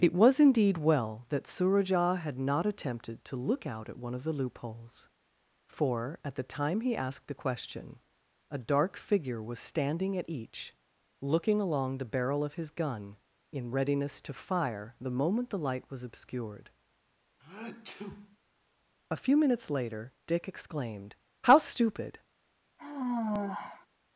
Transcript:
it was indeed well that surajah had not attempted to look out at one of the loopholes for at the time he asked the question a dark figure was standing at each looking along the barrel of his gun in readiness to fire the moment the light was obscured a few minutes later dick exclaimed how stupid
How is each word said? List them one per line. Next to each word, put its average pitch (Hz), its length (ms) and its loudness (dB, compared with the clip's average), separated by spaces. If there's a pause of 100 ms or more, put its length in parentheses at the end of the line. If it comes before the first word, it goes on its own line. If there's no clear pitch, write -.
it 175 140 4
was 226 240 8
indeed 220 400 8
well 123 500 2
that 139 160 -2
surajah 185 760 2
had 139 160 -4
not 143 260 2
attempted 120 580 -4
to - 120 -6
look 160 320 -2
out 110 200 -6
at - 120 -12
one 120 160 -6
of 127 100 -6
the 156 80 -2
loopholes 117 800 -6 (580)
for 127 560 -2
at 139 120 -8
the - 160 -6
time 151 280 -2
he 240 160 0
asked 131 320 -6
the - 140 -8
question - 580 -6 (500)
a 147 80 -8
dark 143 380 0
figure 131 480 -2
was 117 160 -8
standing 165 580 -2
at - 120 -6
each - 440 -8 (460)
looking 165 400 2
along 139 380 0
the 123 160 -6
barrel 135 320 0
of 143 80 -8
his 160 160 -6
gun 107 480 -4 (340)
in 123 200 -4
readiness 139 500 0
to - 100 -10
fire 127 680 -4
the 127 160 -4
moment 202 320 0
the 196 100 -4
light 131 320 -2
was 127 100 -8
obscured 117 680 -10 (2500)
a 165 60 0
few - 180 2
minutes 285 340 4
later 120 440 -2 (120)
dick 170 220 0
exclaimed 113 680 -8 (260)
how 277 160 10
stupid - 640 -2 (1900)